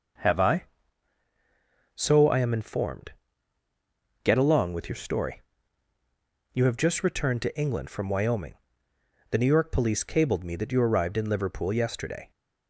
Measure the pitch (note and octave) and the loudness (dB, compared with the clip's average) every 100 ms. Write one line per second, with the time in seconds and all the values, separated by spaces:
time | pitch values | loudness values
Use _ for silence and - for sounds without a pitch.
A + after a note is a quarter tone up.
0 | _ _ G2 F2 F#2+ E3 - _ _ _ | _ _ 0 2 2 0 -6 _ _ _
1 | _ _ _ _ _ _ _ _ _ - | _ _ _ _ _ _ _ _ _ -10
2 | - D3+ D3 C3 A#2+ A2+ - - F#2+ C2 | 2 6 6 4 2 -2 -2 -4 -4 -6
3 | - - _ _ _ _ _ _ _ _ | -16 -20 _ _ _ _ _ _ _ _
4 | _ _ A2 A#2 C#3+ D3+ F2 E2+ - - | _ _ 0 2 4 2 0 -4 -6 -10
5 | - - D2 - _ _ _ _ _ _ | -4 -4 -4 -8 _ _ _ _ _ _
6 | _ _ _ _ _ B2+ B2+ A#2+ E3 - | _ _ _ _ _ 0 0 2 -2 0
7 | F3+ - C#3 A#2+ - - D3 G2+ C2 - | -2 -2 -2 -2 -4 -2 -2 -4 -6 -8
8 | G2 G2 A2 A2+ D2 - _ _ _ _ | -2 0 0 -2 -6 -14 _ _ _ _
9 | _ _ _ A2+ B2+ D#3 D#3+ - A2+ G#2+ | _ _ _ 0 4 2 2 0 0 -2
10 | - D#3+ D#3 F#2 F2 E2+ A2 B2+ A#2 G#2 | -2 0 2 0 -2 -6 -2 0 2 2
11 | F2 G#2 G#2+ G2+ G2 - F2 A2+ A#2 - | 0 -2 -2 -2 -2 -2 -2 -2 -2 -4
12 | - - - _ _ _ | -8 -10 -12 _ _ _